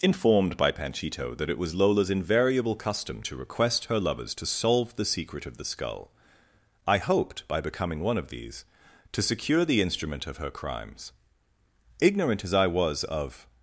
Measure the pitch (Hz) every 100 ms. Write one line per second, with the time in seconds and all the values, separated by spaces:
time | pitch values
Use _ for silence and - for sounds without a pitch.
0 | 185 - 117 107 92 - 71 - 71 -
1 | 80 - 62 60 76 71 87 87 98 101
2 | 95 98 85 113 127 131 113 107 107 104
3 | - 69 110 64 - - 117 - - 110
4 | 85 62 58 - - - 113 123 117 -
5 | 107 - 80 71 - 62 71 - 60 50
6 | 50 _ _ _ _ _ _ _ - 98
7 | 147 190 - - - 78 80 - 87 78
8 | 95 113 67 60 57 - - _ - -
9 | _ - - 113 - 156 165 120 90 -
10 | 78 71 73 69 71 - 71 60 53 52
11 | - _ _ _ _ _ _ _ _ -
12 | 175 202 156 101 92 98 95 87 85 73
13 | - 78 69 - - _